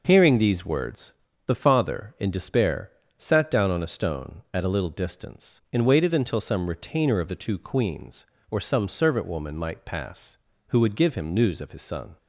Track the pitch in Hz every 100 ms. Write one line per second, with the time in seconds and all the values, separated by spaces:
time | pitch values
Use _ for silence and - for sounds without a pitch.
0 | - 190 170 120 107 90 90 73 60 60
1 | - _ _ _ - 123 143 131 87 58
2 | 104 _ 101 92 - 123 98 71 - _
3 | _ _ - 156 156 117 98 87 82 -
4 | 90 71 - - _ 92 92 101 90 82
5 | 90 - - - - - _ 120 120 147
6 | 170 160 123 113 - 101 87 82 - 160
7 | 151 101 82 90 - 95 - 135 107 69
8 | 58 - - _ _ 107 - 131 98 -
9 | 160 123 87 80 73 78 82 - - 82
10 | 65 - - - _ _ _ 120 113 107
11 | 165 87 78 95 113 82 73 - - 76
12 | 53 85